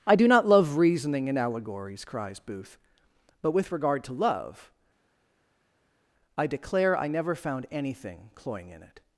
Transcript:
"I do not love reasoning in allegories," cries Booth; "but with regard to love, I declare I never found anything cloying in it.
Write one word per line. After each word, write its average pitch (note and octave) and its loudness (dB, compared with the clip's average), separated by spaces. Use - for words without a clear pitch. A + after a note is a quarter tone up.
"I G#3 8
do A3+ 6
not A#3+ 6
love F#3 6
reasoning D3 2
in C3+ -2
allegories," G#2+ -6
cries G2+ -8
Booth; G2 -14
"but D#3+ -2
with F#3 -2
regard C#3+ -2
to C3 -10
love, B2 -4
I D3+ -2
declare F#3 -2
I D3 -4
never E3 -4
found C3+ -8
anything A2 -10
cloying F#2+ -10
in E2+ -20
it. - -20